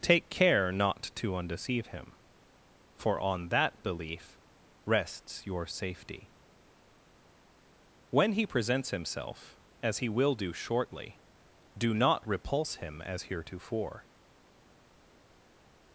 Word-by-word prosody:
Take 170 -1 +6
care 170 - +6
not 100 +1 +1
to 100 -5 -2
undeceive 90 +7 -3
him, - - -13 0.8
for - - 0
on 90 -3 -1
that - - +3
belief 85 -2 -6 0.4
rests - - -1
your 90 -3 -4
safety. 95 -3 -7 1.8
When 215 +2 +5
he 215 +1 +2
presents 125 - +1
himself, 85 -3 -6 0.2
as - - +1
he 125 - 0
will 130 +6 +4
do 100 -8 -4
shortly, - - -3 0.6
do 115 -1 +2
not 120 +1 +4
repulse 140 +9 -1
him 80 -1 -10
as 90 +1 -6
heretofore. 95 +4 -6
100 Hz, 105 wpm, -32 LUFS, 90-125 Hz, 1.8 s, Take